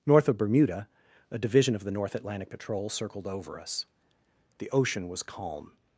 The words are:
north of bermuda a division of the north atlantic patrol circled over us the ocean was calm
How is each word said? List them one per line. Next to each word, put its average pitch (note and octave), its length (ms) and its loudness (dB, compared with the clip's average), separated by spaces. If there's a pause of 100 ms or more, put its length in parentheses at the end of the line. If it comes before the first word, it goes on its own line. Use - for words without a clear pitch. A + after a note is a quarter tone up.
north D3 240 8
of B2+ 80 2
bermuda G#2 520 2 (420)
a - 80 -8
division A#2+ 380 4
of G2 80 -6
the G2 80 -4
north G2+ 240 -2
atlantic G2+ 360 -8
patrol G#2 400 -6
circled G2+ 380 -8
over F2+ 320 -8
us - 260 -8 (720)
the G#2 120 -6
ocean A2+ 380 0
was F2+ 140 -8
calm D2+ 500 -12 (240)